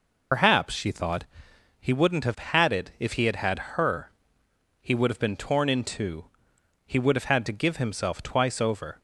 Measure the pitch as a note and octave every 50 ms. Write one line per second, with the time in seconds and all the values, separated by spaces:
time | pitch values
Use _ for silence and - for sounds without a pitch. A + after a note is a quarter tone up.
0 | _ _ _ _ _ _ C3+ - F#3 G#3+ G3+ G#2+ F2 - - - - G#2+ - -
1 | F2 E2+ E2+ F2 - _ _ - - - - _ _ _ _ _ - - B2+ C3
2 | D#3+ F3+ F3 D#3 - B2 A2+ - - - - D#3+ E3+ D#3 A2 F#2 F2 - - _
3 | A#2+ A#2 - - A#2 A2+ G#2+ - - F#2+ F#2+ - - - - - E3 C3+ F2+ E2
4 | - - _ _ _ _ _ _ _ _ _ _ _ _ _ _ _ - B2+ A#2
5 | B2 A#2+ A2+ - A#2+ G#2+ G2 - - - C#3+ C#3+ D3 C#3+ C3 B2+ A#2 - - -
6 | A2 F#2 D#2+ D#2+ - _ _ _ _ _ _ _ _ _ _ _ _ _ - C3
7 | B2 C#3 C3+ B2+ - - C#3 B2+ A2 - G#2+ G#2 - E3+ D#3+ - C3 A2 G2 -
8 | - F#2 E2+ - - - - C3 B2+ B2+ - - A#2 A2 G#2+ - - D#2 - -